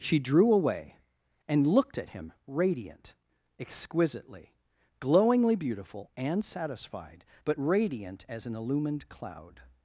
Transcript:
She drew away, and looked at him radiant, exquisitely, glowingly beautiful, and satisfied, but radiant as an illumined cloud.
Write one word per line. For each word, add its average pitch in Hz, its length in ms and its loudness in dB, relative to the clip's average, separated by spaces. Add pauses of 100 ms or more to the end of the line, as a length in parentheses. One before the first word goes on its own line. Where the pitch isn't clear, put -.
She - 160 0
drew 147 340 4
away, 117 460 0 (500)
and 147 200 4
looked 233 280 2
at 98 140 -6
him 80 240 -12 (140)
radiant, 139 640 -4 (460)
exquisitely, - 960 -4 (440)
glowingly 226 560 4
beautiful, 107 640 -6
and 156 260 -2
satisfied, 104 800 -10 (200)
but 151 140 -2
radiant 139 720 -2
as 113 180 -10
an 117 100 -6
illumined 143 520 -4
cloud. 85 540 -14 (220)